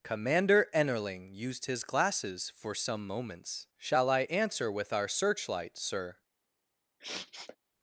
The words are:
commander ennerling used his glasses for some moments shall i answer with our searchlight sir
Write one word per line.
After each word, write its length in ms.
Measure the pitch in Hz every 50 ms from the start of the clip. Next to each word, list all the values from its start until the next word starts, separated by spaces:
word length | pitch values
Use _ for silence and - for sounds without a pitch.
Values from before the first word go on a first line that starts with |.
| -
commander 640 | - 117 107 107 123 151 175 196 190 202 208 202 - -
ennerling 560 | 160 151 139 123 110 104 98 92 92 92 95
used 340 | 98 98 113 131 127 - -
his 180 | - 127 117 -
glasses 680 | - - 139 170 202 196 - - 101 92 90 - -
for 240 | - - - 110 101
some 320 | - - - 113 107 104
moments 640 | 95 95 117 127 110 87 87 - - - - - _ _
shall 320 | _ - - 151 131 127 131
i 120 | 131 131
answer 500 | 135 - 160 190 220 202 - - 131 110
with 200 | 101 104 101 -
our 160 | 113 104 101
searchlight 680 | 101 - - 190 202 208 - - - 101 87 85 90 _
sir 400 | - - - 113 98 90 87 90 _ _ _ _ _ _ _ _ _ _ _ _ _ _ _ _ _ - - - - - - - - - - - _ _ _ _ _